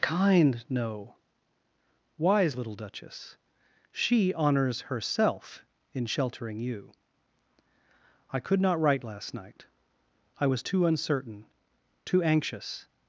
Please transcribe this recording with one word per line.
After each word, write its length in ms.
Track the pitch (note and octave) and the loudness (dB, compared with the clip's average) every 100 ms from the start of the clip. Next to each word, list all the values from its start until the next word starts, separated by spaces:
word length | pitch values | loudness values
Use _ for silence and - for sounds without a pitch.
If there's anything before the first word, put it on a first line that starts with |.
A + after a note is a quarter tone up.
Kind 640 | - E3+ G3 F#3 D3 A#2 - | 0 2 6 8 6 4 -4
no, 480 | B2+ A#2 G#2+ G2+ - _ _ _ _ _ _ _ _ _ - | -4 -4 -6 -12 -20 _ _ _ _ _ _ _ _ _ -2
wise 400 | E3 G#3 E3+ | 2 2 2
little 200 | B2 A#2 | -2 -8
Duchess! 600 | G#2 G#2 - - - - - _ _ _ _ _ | -8 -12 -12 -16 -18 -18 -20 _ _ _ _ _
She 420 | - - A#3+ F#3 | -6 0 2 2
honors 500 | E3 D3 C#3 C3 B2 | 2 2 2 0 -4
herself 800 | - A#2+ - - G#3 G2 - - _ _ _ | -6 -6 -4 0 0 0 -12 -20 _ _ _
in 140 | C3+ A#2+ | -6 -4
sheltering 520 | - C3 - A2+ G#2+ | -2 -4 -4 -8 -6
you. 340 | B2 A2 G2 _ _ _ _ _ _ _ _ _ _ _ _ _ _ | -6 -8 -12 _ _ _ _ _ _ _ _ _ _ _ _ _ _
"I 80 | C3 | -6
could 220 | - F#3+ | 0 2
not 200 | F#3+ E3 | 2 4
write 220 | D3+ C#3 | 2 2
last 320 | A#2+ G2+ - | -4 -12 -10
night 300 | A2+ F#2+ - - _ _ _ _ _ _ _ | -12 -12 -20 -20 _ _ _ _ _ _ _
I 80 | |
was 180 | C#3 C3 | 0 0
too 240 | - F#3+ | -2 2
uncertain, 600 | E3+ D#3+ - C#3 C3 G#2 G#2+ _ _ _ _ _ | 2 0 0 -4 -4 -14 -16 _ _ _ _ _
too 160 | - F3+ | 0 2
anxious. 680 | E3 D#3 - A2 - - - _ | 4 2 0 -10 -12 -14 -16 _